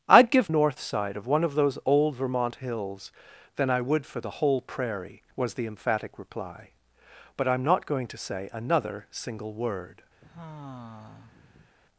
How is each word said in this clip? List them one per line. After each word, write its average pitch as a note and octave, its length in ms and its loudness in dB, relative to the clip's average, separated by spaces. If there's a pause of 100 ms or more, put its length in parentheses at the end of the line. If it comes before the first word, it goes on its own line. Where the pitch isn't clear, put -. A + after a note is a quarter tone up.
"I'd A3+ 240 10
give B3+ 200 4
north D3+ 340 2
side G2+ 360 -4
of G#2 100 -8
one D3+ 180 4
of D3 100 -2
those C#3+ 300 2
old D3 320 4
Vermont B2 400 -2
hills G#2 540 -8 (460)
than C3+ 140 0
I B2+ 100 2
would C3+ 260 0
for - 140 -8
the A2 100 -6
whole C3+ 320 2
prairie!" A2 640 -6 (120)
was A#2+ 180 -2
the A#2 120 -4
emphatic A2 520 -2
reply. F#2 520 -12 (680)
"But B2+ 120 0
I'm B2+ 160 0
not E3 200 2
going C3 240 -2
to - 80 -14
say G2 360 -8
another A#2 580 -2
single G#2+ 420 -10
word." G#2+ 520 -6 (1900)